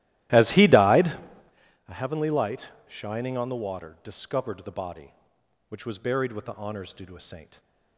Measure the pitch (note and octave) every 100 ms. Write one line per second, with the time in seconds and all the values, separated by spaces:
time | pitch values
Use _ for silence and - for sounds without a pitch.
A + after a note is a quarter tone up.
0 | _ _ _ A#2 A2 F#3 G3+ A#2+ G2 B2+
1 | F3 - - - _ _ _ _ - F#2
2 | C3 D#3 D3+ D3+ G#2 C3 - - _ -
3 | G#2 A2+ B2+ B2+ B2 B2 G2+ F#2 E2 D#2+
4 | - - - C3+ B2+ F#2 F#2+ F#2 F2+ E2+
5 | C#2+ _ _ _ _ _ _ A2 A#2+ G2+
6 | B2 C3 C3 G#2+ A#2 G#2 G#2 G#2 F2+ -
7 | F2+ E2+ - E2+ - - _ _ _